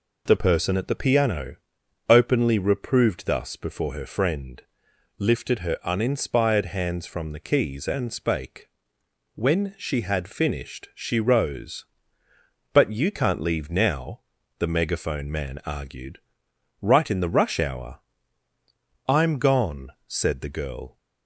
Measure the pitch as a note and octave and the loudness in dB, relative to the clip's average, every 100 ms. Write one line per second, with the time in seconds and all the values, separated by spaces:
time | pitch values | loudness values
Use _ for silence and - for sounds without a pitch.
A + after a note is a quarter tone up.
0 | _ _ - G#2 F#2+ E2 - F#2+ F#2 A#2 | _ _ 2 4 4 2 2 -2 -2 -2
1 | C3+ C#3 C#3 D#2 C2 - _ _ _ _ | 2 2 2 -2 -8 -14 _ _ _ _
2 | - A#2+ A#2+ A#2+ A#2 A2 F#2+ G2 - B2+ | 6 6 6 2 4 2 2 0 2 4
3 | A#2+ F2 - C#2 - - D#2+ - D#2 C#2 | 4 2 -2 -2 -4 -8 -8 -4 -4 -4
4 | C2 - F#2 D2+ C2 B1 _ _ _ _ | -6 0 0 0 -8 -16 _ _ _ _
5 | _ _ G2+ A#2 - A2+ F2 D#2+ - F#2 | _ _ 0 0 0 -4 -2 -4 -2 -2
6 | A#2+ C#3+ - A#2+ A2+ G#2+ F2 F#2+ F2 F2 | -2 -2 -2 0 2 2 0 -4 -2 -4
7 | - F2 D#2+ D2+ - D3 D#2+ C#2 - C#3 | -6 -8 -6 -8 -2 0 0 -4 -4 -4
8 | A#2+ - - E2 C2 - _ _ _ _ | -6 -4 -2 -2 -4 -16 _ _ _ _
9 | _ _ _ - A#2+ F3+ G3+ - - B2 | _ _ _ -2 0 2 -2 -8 -4 -2
10 | F#2+ G2 F#2 - D#3+ D2+ - - - - | 0 -2 -2 -2 -2 -2 -8 -16 -18 -14
11 | - A#2 A2 A#2+ D#2+ C2 A1 - _ _ | -2 0 4 2 2 -4 -10 -14 _ _
12 | _ _ _ _ _ _ _ D3 B2+ G#2+ | _ _ _ _ _ _ _ 4 4 0
13 | F3 - A2+ E2+ D#2+ E2 D2 E2+ G#2+ C2+ | -2 0 0 0 0 -2 -2 0 0 0
14 | B1+ G#2+ _ _ _ _ E2 E2 E2 E2 | -8 -14 _ _ _ _ -2 0 0 -2
15 | - D2 D2 D2+ C#2 C#2 - C#2+ C#2 B1+ | -4 -6 -4 -6 -6 -8 -8 -8 -10 -12
16 | C2 - _ _ _ _ _ _ G2+ C3+ | -14 -16 _ _ _ _ _ _ 4 4
17 | D#3+ F#2+ F2 A2+ G#3+ - D2 C2 A#1+ B1+ | 4 -2 0 0 0 -2 -2 -4 -12 -16
18 | _ _ _ _ _ _ _ _ _ _ | _ _ _ _ _ _ _ _ _ _
19 | - D3 E3 C#3+ C3+ C3+ F#2 C#2+ C2+ _ | 0 2 2 2 2 4 0 -4 -12 _
20 | _ - E2+ C#2 D2 D2 C#2 B1+ C2 _ | _ -2 0 0 -6 -6 -6 -8 -12 _
21 | _ _ | _ _